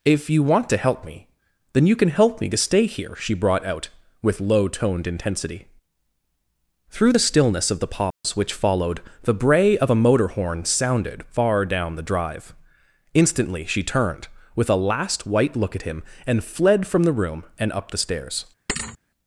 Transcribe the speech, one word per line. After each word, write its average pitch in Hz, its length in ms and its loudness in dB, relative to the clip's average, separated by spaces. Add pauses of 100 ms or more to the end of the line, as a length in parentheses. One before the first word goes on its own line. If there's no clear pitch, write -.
"If 147 260 2
you 156 100 4
want 165 280 2
to - 120 0
help - 240 0
me, 87 220 -16 (460)
then 135 120 6
you 208 100 4
can 202 140 4
help 220 320 2
me 104 80 -4
to 107 80 -2
stay 208 300 2
here," - 280 -10
she - 200 -4
brought 92 280 2
out 87 260 -6 (340)
with 107 180 2
low 101 260 2
toned 90 380 -2
intensity. 87 640 -6 (1200)
Through 240 240 2
the - 80 4
stillness 117 500 2
of 92 120 -2
the - 120 -6
pause - 440 -4
which 101 160 -2
followed, 90 480 0 (220)
the 117 120 0
bray 156 420 2
of 131 140 0
a 123 60 4
motor 113 340 4
horn 85 360 -4
sounded 127 680 -2
far 110 340 0
down 87 300 -4
the 80 140 -10
drive. 85 440 -4 (600)
Instantly 107 500 0
she - 180 -4
turned, 95 440 -4 (280)
with 120 140 0
a 95 160 2
last 123 420 -4
white 104 300 0
look 104 220 -4
at 85 120 -8
him, 78 140 -8 (240)
and 117 180 0
fled 190 440 2
from 175 160 2
the 165 80 2
room 82 320 -4 (120)
and 110 160 -4
up - 200 -8
the 101 60 -6
stairs. - 480 -8 (800)